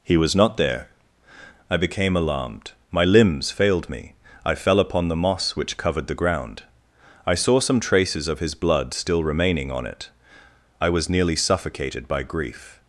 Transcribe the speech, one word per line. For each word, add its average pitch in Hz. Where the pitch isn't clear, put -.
He 87
was 80
not 104
there. 65
I 87
became 92
alarmed; 67
my 87
limbs 92
failed 95
me; -
I 80
fell 98
upon 90
the 82
moss 92
which -
covered 78
the 76
ground. 69
I 107
saw 127
some 127
traces 92
of 78
his 78
blood 73
still 85
remaining 78
on 64
it. -
I 85
was 85
nearly 87
suffocated 71
by 69
grief. 69